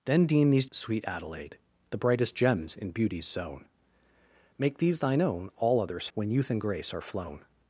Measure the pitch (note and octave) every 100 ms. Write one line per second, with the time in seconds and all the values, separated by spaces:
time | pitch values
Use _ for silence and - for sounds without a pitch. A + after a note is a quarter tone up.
0 | - D#3 E3 D3+ D3 C3+ C3 - - A2
1 | G2+ F2 D#2 D#2+ D2 - _ _ _ A2
2 | B2 A#2+ A#2 - B2+ G2+ D#2+ - G2 G2
3 | A2 F2 - - D2+ C#2 - _ _ _
4 | _ _ _ _ _ - C#3 - E3+ E3
5 | C3+ C3+ F3 F2 F#2+ _ A#2 B2 F#2 F2
6 | - - G#2 B2+ C3 A2+ G#2+ F2 - F2
7 | - G2 E2+ D2 _ _